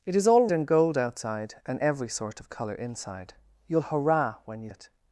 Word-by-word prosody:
It 185 - -5
is 200 +2 +3
all 240 +1 +8
and 160 -4 0
gold 160 -1 +4
outside, 115 -3 -4
and 130 +1 -5
every 140 -5 -1
sort 110 -1 -7
of - - -23
color 110 -3 -8
inside; 100 -6 -10 0.3
you'll 165 -1 +1
hurrah 150 -5 +1
when 110 0 -12
you 110 - -13
it. 95 -3 -19
130 Hz, 200 wpm, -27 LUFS, 110-160 Hz, 0.3 s, all